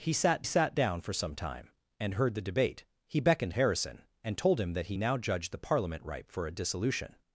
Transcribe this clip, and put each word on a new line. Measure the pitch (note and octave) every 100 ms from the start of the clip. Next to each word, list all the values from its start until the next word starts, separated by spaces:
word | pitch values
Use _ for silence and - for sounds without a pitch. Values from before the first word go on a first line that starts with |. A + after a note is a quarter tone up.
He | -
sat | D3+ F3+ D#3+
sat | - F3 D#3
down | - A#2 F2
for | F#2+
some | - E2+
time, | D2 D#2+ B1+ - _ _ _
and | G#2
heard | G2 B2+
the | G#2
debate. | F#2+ F#2 B2 - _ _
He | _ D3+
beckoned | B2+ D#3+ F#2
Harrison, | G2+ C3 F2 - A#1+ _ _
and | A2+
told | G#2 F#3+ D#3
him | F2+
that | F2 E2+
he |
now | F#2+ A2 C3
judged | G#2 F#2 E2+
the | -
parliament | - D3 F2+ D#2+
ripe | - C#2 -
for | - D#2+
a |
dissolution. | F2 G#2 F2+ A#2+ - - - _